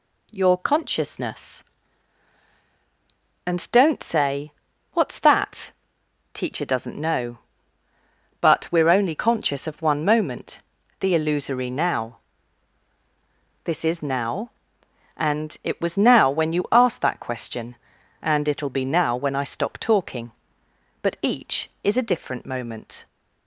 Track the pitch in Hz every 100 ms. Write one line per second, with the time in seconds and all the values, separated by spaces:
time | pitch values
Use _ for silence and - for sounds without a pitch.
0 | _ _ _ 190 185 180 - - - -
1 | 147 - 120 - - - _ _ _ _
2 | _ _ _ _ _ _ _ _ _ _
3 | _ _ _ _ - 180 - 240 302 -
4 | - 160 139 143 151 _ _ _ _ -
5 | - - 302 190 - - - _ _ _
6 | _ _ _ - 170 - 143 127 127 -
7 | 160 147 120 120 _ _ _ _ _ _
8 | _ _ _ _ 160 - - 170 160 190
9 | 190 156 226 240 - 139 - - 156 143
10 | 165 226 165 123 - - _ _ _ _
11 | 190 170 156 147 139 131 127 131 175 131
12 | 113 120 _ _ _ _ _ _ _ _
13 | _ _ _ _ _ _ - 160 160 170
14 | 147 131 117 151 233 _ _ _ _ _
15 | _ - 151 147 156 - - - 170 -
16 | 220 240 135 143 160 170 - 240 247 -
17 | 143 - - 120 - 123 117 123 _ _
18 | _ _ 165 151 147 143 143 131 131 160
19 | 143 123 139 139 139 - 120 - - 214
20 | - 120 117 _ _ _ _ _ _ _
21 | 127 - 277 139 - - - _ 190 214
22 | 233 185 - 123 135 131 120 113 - -
23 | - _ _ _